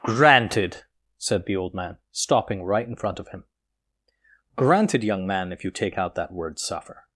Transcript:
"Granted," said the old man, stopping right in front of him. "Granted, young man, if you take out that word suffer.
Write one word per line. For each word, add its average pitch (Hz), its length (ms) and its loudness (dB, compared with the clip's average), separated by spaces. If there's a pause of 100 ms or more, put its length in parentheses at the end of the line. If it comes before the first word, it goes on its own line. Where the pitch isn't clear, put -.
"Granted," 117 800 4 (340)
said 95 280 -2
the 101 100 -2
old 92 180 -4
man, 90 240 -8 (140)
stopping 107 520 0
right 104 240 0
in 120 80 -10
front 98 240 -6
of 104 100 -14
him. 95 160 -16 (1080)
"Granted, 151 480 4
young 98 240 -2
man, 92 240 -4
if 87 120 -12
you 95 80 -4
take - 260 -4
out 90 180 -4
that 85 180 -6
word 82 260 -8
suffer. - 460 -10 (100)